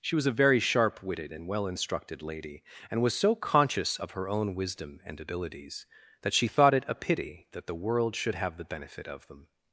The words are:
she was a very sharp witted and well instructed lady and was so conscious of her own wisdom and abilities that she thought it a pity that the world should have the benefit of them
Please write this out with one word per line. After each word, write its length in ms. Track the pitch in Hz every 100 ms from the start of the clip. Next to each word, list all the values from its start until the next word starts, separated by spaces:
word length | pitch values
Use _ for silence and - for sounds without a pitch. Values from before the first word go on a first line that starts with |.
she 140 | -
was 100 | 160
a 60 | 139
very 280 | 120 139 127
sharp 440 | - 123 110 -
witted 280 | 95 82 76
and 160 | 78 85
well 200 | 104 101
instructed 540 | 90 - 85 - 78
lady 420 | 78 78 76 73 - - -
and 120 | 113
was 140 | 120
so 200 | - 202
conscious 640 | 226 - 147 139 - 90 -
of 160 | 92
her 160 | 95 95
own 260 | 104 104
wisdom 460 | 92 92 - 76 71
and 140 | - 78
abilities 680 | 76 87 85 73 71 - - - _ _
that 100 | 104
she 140 | - 117
thought 260 | - 143
it 120 | 135 -
a 80 |
pity 540 | 123 - 165 71 78 _
that 160 | 90 -
the 80 |
world 400 | 85 101 120 113
should 220 | - 117 107
have 200 | 95 82
the 80 |
benefit 440 | 82 78 71 - -
of 180 | 69 _
them 220 | 69 71 _ _